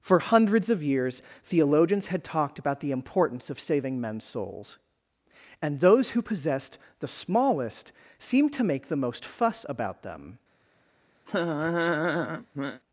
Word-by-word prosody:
For 185 -2 +5
hundreds 225 +4 +5
of 230 -7 +2
years 130 -3 -1 0.2
theologians 165 +4 +3
had 185 -1 -3
talked 150 -2 -2
about 140 0 -2
the 140 -2 -3
importance 130 -1 -1
of 145 - -8
saving 135 -5 -2
men's 110 -2 -6
souls; - - -9 0.8
and 145 -1 -3
those 220 +7 +7
who 235 - +1
possessed 155 - -4 0.2
the - - -5
smallest 240 +9 0 0.3
seemed 285 +3 +2
to 265 -3 -1
make 140 - -1
the 160 - -3
most 125 -4 -3
fuss 230 -1 -1
about - - -6
them. - - -14
160 Hz, 130 wpm, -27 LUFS, 135-220 Hz, 0.8 s, those